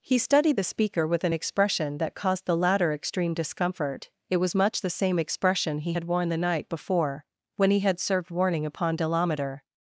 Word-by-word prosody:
He 255 - +2
studied 290 +4 +4
the 195 - 0
speaker 185 -4 0
with 170 +2 -1
an 165 -2 +2
expression 160 -3 0
that 160 - -3
caused 185 -1 -1
the 170 -2 +1
latter 180 -2 +3
extreme 165 +4 -2
discomfort; 165 -2 -3 0.2
it 185 - +2
was 180 0 0
much 195 +3 +2
the 185 - -2
same 185 -1 0
expression 165 -1 0
he 170 +2 -3
had 170 0 -3
worn 175 0 0
the 165 - -1
night 175 -2 -1
before 155 -4 -2 0.3
when 195 -1 +4
he 200 0 +4
had 190 -3 +1
served 185 -2 -1
warning 175 -3 0
upon 165 +2 -2
Delamater. 160 -4 -1
175 Hz, 195 wpm, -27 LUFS, 160-185 Hz, 0.3 s, studied